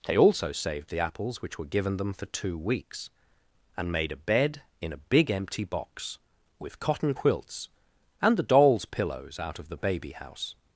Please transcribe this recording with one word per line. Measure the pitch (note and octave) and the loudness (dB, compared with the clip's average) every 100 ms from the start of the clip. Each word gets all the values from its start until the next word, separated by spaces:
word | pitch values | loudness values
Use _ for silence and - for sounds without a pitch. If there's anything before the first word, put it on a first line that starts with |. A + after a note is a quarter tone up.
| - | 2
They | F#2+ | 6
also | F#3 F#3+ D#2 | 6 4 -4
saved | D2 - D2 D2+ | -4 -4 -6 -6
the | E2+ | -2
apples | E2+ - G#2+ A#2 | -2 -4 -8 -8
which | F#2 - | -10 -10
were | |
given | D2 G2+ G2 G2 | -2 0 0 -2
them | G2+ | -4
for | G2 G2 | -6 -8
two | - G2 E2 | -6 -4 -4
weeks, | E2+ A#2+ - - - _ _ _ _ _ _ - | -2 -4 -4 -14 -14 _ _ _ _ _ _ -4
and | F2 | -2
made | E2 D#2 | 0 -2
a | D2 | -4
bed | - A2 D3 D3 _ _ | 0 2 2 -2 _ _
in | E2 | -8
a | C#2+ | -8
big | - C#3 C#3+ | 2 4 4
empty | G2 G2 - G2+ | -2 -4 -6 -4
box, | E2+ - - - - _ _ _ _ | -4 -6 -12 -12 -12 _ _ _ _
with | D2+ - | -14 -6
cotton | - D3 D3+ | -4 0 0
quilts, | C3+ D3 E2+ - - - _ _ _ _ _ | 2 2 2 -4 -14 -14 _ _ _ _ _
and | G#3+ G#3+ | 2 2
the | |
dolls' | A2+ C3 C#3+ A2 | 6 8 8 6
pillows | - - F2+ C2 C2+ - | 0 -2 -2 -4 -10 -8
out | E2 - | -8 -8
of | D#2+ | -10
the | - | -4
baby | G2 F2+ C#2+ | -2 -2 -4
house. | - C#2 - - - _ | -12 -14 -12 -12 -12 _